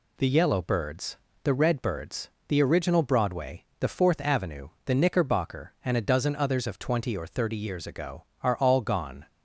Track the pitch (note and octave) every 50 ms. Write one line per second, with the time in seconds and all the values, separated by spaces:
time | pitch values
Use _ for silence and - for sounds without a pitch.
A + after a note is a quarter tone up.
0 | _ _ _ _ C#3 C3 C3 D3+ F3 D#3 A2 F#2+ E2+ - G#2+ F2 D2+ D2 D2 E2+
1 | - - - _ _ _ _ _ _ D3+ C3+ C3 D3+ E3+ E3 C3 - F#2+ D#2 C#2
2 | D2 - - - - - _ _ _ - D3+ C#3+ C#3+ B2+ D#3 F3+ E3+ F3+ E3+ E3+
3 | D3 - C#3 A#2 G#2+ G2 F2 E2+ D2 C2+ D#2 - _ _ _ _ - B2 - -
4 | F3+ F3+ E3 - - D3 C#3+ A#2+ F#2+ E2+ D2+ C#2+ C#2 C2+ _ _ _ - B2+ C3
5 | E3 F3+ - F#3 D#3+ C3 A#2+ F#2+ E2+ - - D2+ C#2+ - _ _ _ B2+ B2 A#2+
6 | G#2 F#2+ B2+ C3 A2+ D3 C#3+ C#3+ D3 C3 C3 C3 A#2 A2 G2+ _ - - B2 A#2
7 | - B2 G#2+ F2+ E2 - _ C3 A#2 G#2+ A2+ G#2+ G#2 G#2 F#2 F2 - - D2+ -
8 | D2+ C2+ C2+ - - _ _ _ - B2 B2 - C#3 B2+ C3 C3 G#2+ - G#2+ F2+
9 | D#2 C#2 C2+ C#2 D2+ _ _ _